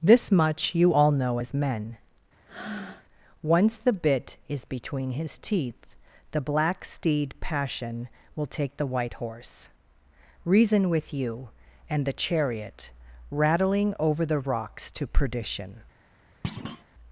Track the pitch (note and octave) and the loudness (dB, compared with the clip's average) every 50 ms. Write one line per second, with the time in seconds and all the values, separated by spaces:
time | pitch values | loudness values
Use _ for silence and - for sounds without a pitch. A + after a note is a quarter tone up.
0 | D#3 F3 A#3 B3 - - G3+ F3 D#3 D#3 D#3 - - - - E3+ F3 F3+ - D3 | 8 8 6 6 6 4 4 4 4 2 0 -2 -4 -2 2 4 4 6 6 6
1 | D3 D3+ D3 C#3 B2+ B2+ A#2+ A#2+ A#2+ - - C#3+ C#3+ C#3 A#2+ G#2+ G#2+ A2+ A2+ - | 4 4 4 2 0 0 0 -2 -4 -2 -2 -2 -2 0 -2 -4 -6 -8 -12 -14
2 | _ _ _ _ _ _ _ _ _ _ - - - G#3+ G#3 G3+ G3 F#3 - - | _ _ _ _ _ _ _ _ _ _ -16 -14 -10 -10 -10 -10 -10 -12 -16 -20
3 | _ _ _ - - - - _ - D3+ E3 F3 G3+ A3 - - - B3+ G#3+ F3 | _ _ _ -20 -20 -20 -20 _ 0 2 4 4 4 4 2 2 0 0 0 2
4 | - D3+ C#3 B2 - - - - _ - D3 C3 - _ C3+ B2 - - D3 C3+ | 2 0 0 0 -2 -8 -18 -18 _ -8 -8 -8 -6 _ -8 -8 -6 -6 -6 -4
5 | C3 C3 B2 C3+ D#3+ D#3 - - - - G#3+ F#3 C#3 A#2+ - _ - - - - | -4 -4 -4 -4 -6 -8 -8 -8 -4 -2 0 0 0 -2 -6 _ -20 -20 -20 -20
6 | - _ _ - _ - - D#3 C3 D3+ C#3+ D3+ D#3 E3 F#3 - - - - - | -20 _ _ -20 _ -4 -4 -4 -2 0 0 2 2 0 -2 -4 -8 -12 -12 -2
7 | - E3 D3+ D3 D3 C#3 - - - - E3 C#3+ C#3 C3+ - - A#2+ A#2 A#2 A#2 | 0 0 2 2 0 -4 -4 -4 -2 -2 0 -2 -2 -4 -6 -8 -8 -6 -6 -8
8 | A#2+ A#2+ - - _ - - D#3 D3+ C#3 - - D3 C3+ _ - D3 C3+ B2+ B2+ | -8 -10 -14 -20 _ -12 -6 -6 -6 -6 -2 -4 -4 -4 _ -4 -4 -2 -2 -2
9 | B2 A#2+ - - B2 A2+ A2+ A#2 - - - - - - _ _ _ _ _ _ | -2 -4 -6 -8 -8 -8 -8 -12 -16 -16 -16 -16 -18 -20 _ _ _ _ _ _
10 | _ _ _ _ - - _ - - E3+ F#3 G#3+ A#3 G3+ G#3+ G#3 F#3+ F3+ E3+ D#3 | _ _ _ _ -20 -20 _ -10 0 4 6 6 6 6 4 2 4 2 2 0
11 | - - - C#3 C3 A#2 A2+ B2 C3 - - _ - - - - - - D3+ D3 | -2 -2 -6 -4 -4 -4 -4 -8 -12 -16 -18 _ -20 -20 -20 -20 -8 -4 -2 0
12 | C#3 C3+ C3 - - - F3 D#3+ D3 C3 A#2 A2 G#2+ G2+ - - - - - - | 0 -2 -2 -4 -4 0 0 0 2 0 -2 -4 -8 -10 -14 -16 -18 -18 -18 -20
13 | - - - - - - C#3+ D3 D3+ D3+ D#3+ E3+ F#3+ F#3+ G3 G3+ G#3 G#3 - - | -20 -20 -20 -20 -14 -8 0 2 2 4 4 4 2 2 2 2 0 0 0 0
14 | D#3 D#3 D3+ D#3 E3 D3 D#3 D3 C3 C3+ B2+ A2+ G#2+ - - - - - - - | 0 0 2 0 0 0 0 -2 0 -2 -2 -2 -4 -8 -10 -10 -12 -10 -6 -6
15 | C#3+ - - - - B2 - A#2+ A2 - - - G2 F#2+ G2 G#2 - - _ _ | -6 6 6 6 6 6 -2 -4 -6 -6 -8 -8 -8 -12 -14 -18 -20 -20 _ _
16 | _ _ _ _ _ _ _ _ - - - - - - - - _ _ _ - | _ _ _ _ _ _ _ _ -10 -10 -8 -8 -12 -14 -14 -16 _ _ _ -20
17 | - - | -20 -20